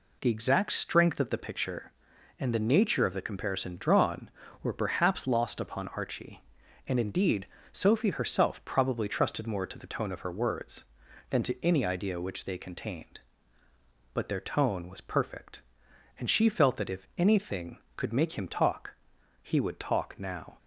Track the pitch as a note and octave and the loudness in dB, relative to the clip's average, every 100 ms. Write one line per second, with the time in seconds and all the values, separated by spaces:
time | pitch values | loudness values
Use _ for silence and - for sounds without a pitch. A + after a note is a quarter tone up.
0 | _ _ B2 A2 - C#3+ G#3 - - E3+ | _ _ 0 0 2 2 2 -4 2 4
1 | E3+ - - - - - - F2+ - _ | 4 2 -2 -2 -4 -6 -6 -6 -10 _
2 | _ - - _ C3 A2+ A2 D3+ A3 - | _ -20 -20 _ 0 0 4 4 4 2
3 | G#2 F#2+ - G2 G2+ F#2+ F2+ F2+ D3+ G3 | 2 0 -6 -4 -4 -4 -6 -4 4 4
4 | G2 F2+ A2+ - - - B2+ - G#2 - | 4 0 -12 -18 -20 -8 -6 -2 -2 2
5 | F3 F#3 - A#2 A#2 - G#2+ - G2 - | 2 2 0 0 0 -4 -6 -6 -6 -6
6 | G2+ - - G#2+ - - - - - B2+ | -6 -8 -12 -16 -20 -20 -20 -18 -4 -2
7 | G#2+ D#3+ G3+ G#2 - - - - G3 A3 | 0 2 2 0 -4 -20 -14 2 4 4
8 | G#3+ - A#2+ - C3 - - - C3 A#2 | 0 -2 -2 2 2 0 -2 2 2 0
9 | G#2 - C#3 - A2 G2+ F#2 - - - | -2 0 0 0 -4 -2 -4 -6 -10 -6
10 | G#2 F#2 F2+ F#2 A#2 E2+ - - - _ | -4 -4 -6 -2 0 -2 -6 -12 -16 _
11 | - - - C3 G#2 - E3+ E3 F#2+ F#2 | -20 -20 -2 0 0 0 2 2 2 0
12 | G2 F2 F2+ - - F#2 - F2 E2+ E2+ | -2 -2 -4 -6 -6 -6 -8 -8 -8 -8
13 | - - _ _ _ _ _ _ _ _ | -12 -20 _ _ _ _ _ _ _ _
14 | _ - - F#2+ - - C3 F#2+ F2 F2+ | _ -4 -2 -4 -2 0 2 0 -6 -12
15 | - - - - - - _ _ _ - | -2 0 0 -8 -14 -20 _ _ _ -20
16 | - - A#2 - G#3+ - C#3 - G2 F#2 | -20 -8 -2 2 2 6 4 4 -6 -6
17 | - - F#3 G#3+ - F#2+ F2 - _ - | -8 0 4 4 0 -6 -6 -12 _ -6
18 | A2 A2+ D#3+ - F#2 - C#3 - - - | -2 0 0 -2 -6 2 0 0 -14 -20
19 | _ _ _ _ - D3+ G2+ E2+ - A2 | _ _ _ _ 0 0 0 -4 0 0
20 | - - G2 F2 - - | 0 -8 -6 -6 -10 -18